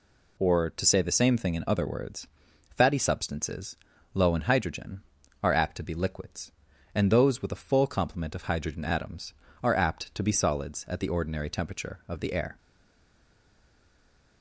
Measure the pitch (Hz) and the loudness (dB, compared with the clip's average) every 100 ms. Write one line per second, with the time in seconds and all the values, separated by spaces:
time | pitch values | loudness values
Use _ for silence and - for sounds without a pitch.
0 | _ _ _ _ 92 87 82 - 92 98 | _ _ _ _ 4 4 2 0 2 2
1 | 87 - 123 120 92 82 - 95 78 - | 2 2 2 2 0 -2 0 0 0 -4
2 | - - - _ _ _ _ - 127 143 | -8 -12 -18 _ _ _ _ 2 4 4
3 | - 73 - 73 - 85 95 - _ _ | 0 -2 -4 -8 -8 -8 -12 -16 _ _
4 | _ 95 90 85 80 127 92 - - 95 | _ 2 4 4 2 2 0 -8 -12 -14
5 | - _ _ _ 98 76 80 - 80 82 | -16 _ _ _ 2 2 2 -4 -8 -2
6 | 92 - - - - _ _ _ _ 104 | -2 -4 -16 -16 -18 _ _ _ _ 2
7 | 101 113 135 123 101 - - 135 139 - | 6 6 6 2 -4 -6 0 2 2 0
8 | 82 92 78 90 - 82 78 76 78 80 | -2 -2 -6 -6 -2 -2 -2 -4 -2 -2
9 | - 85 - - - - 120 95 85 - | -2 -10 -14 -18 -20 -4 0 2 2 -2
10 | - - 101 104 87 73 71 - - 87 | -10 -2 0 2 0 0 -6 -10 -8 -6
11 | - 87 78 78 73 - 85 - - - | -2 -2 -2 -4 -4 -4 -6 -6 -10 -12
12 | - 87 - 87 - - _ _ _ _ | -10 -6 -2 -4 -4 -10 _ _ _ _
13 | _ _ _ _ _ _ _ _ _ _ | _ _ _ _ _ _ _ _ _ _
14 | _ _ _ _ | _ _ _ _